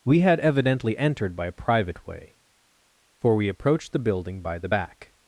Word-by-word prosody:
We 150 +7 +5
had 175 -2 +5
evidently 130 -7 +2
entered 130 -10 -1
by 85 0 -5
a 90 - -6
private 105 -2 -1
way, - - -16 0.8
for 115 -2 +4
we 105 -1 0
approached 140 - -1
the 165 - -1
building 95 -6 -3
by 85 -1 -6
the - - -9
back. - - -4
115 Hz, 180 wpm, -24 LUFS, 95-140 Hz, 0.8 s, We